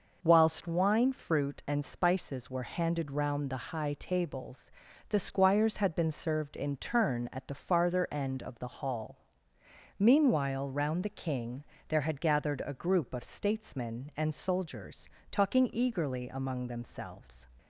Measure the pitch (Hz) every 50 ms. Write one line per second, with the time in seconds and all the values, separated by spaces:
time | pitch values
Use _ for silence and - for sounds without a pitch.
0 | _ _ _ _ - 165 170 165 160 160 - - - 175 165 170 185 202 208 226
1 | 247 269 262 - - - 170 147 143 139 139 - - - 143 143 143 - - _
2 | - 175 185 185 - - 143 127 - - 127 127 120 - - - 170 165 170 165
3 | 160 143 139 147 147 147 143 143 147 135 135 127 - - - 160 151 147 147 _
4 | - - 180 180 175 147 - 131 - 123 131 - - - - - - - - -
5 | - - - 202 - - - - 185 190 196 208 220 220 - - 208 185 - -
6 | 165 160 151 - - 165 156 156 151 143 - - - 143 143 - - - - 240
7 | 214 151 123 120 120 120 - 131 - - 139 - - - 180 170 175 175 170 180
8 | 175 - - 147 139 135 131 127 - - 120 - 127 123 - - - 135 127 113
9 | - - - _ _ _ _ _ _ _ _ _ _ - - - - - _ -
10 | 196 226 269 311 311 262 180 147 139 139 135 135 139 139 131 143 143 151 160 175
11 | 185 208 - - - 165 143 127 117 117 123 139 - - - - - - 156 156
12 | 135 160 151 135 - 160 151 147 143 151 147 127 - 139 139 - - 175 190 180
13 | - - - 123 - - - - - 202 220 214 - - - 139 123 113 113 120
14 | 135 147 - - 156 156 151 - - - 180 185 180 156 - 110 98 - - -
15 | - - - - - - - - 196 - - 254 262 - - 226 247 254 226 185
16 | 156 135 127 123 123 117 - 131 131 135 131 127 127 117 120 117 117 - - -
17 | 110 92 90 101 - - - - - - - - _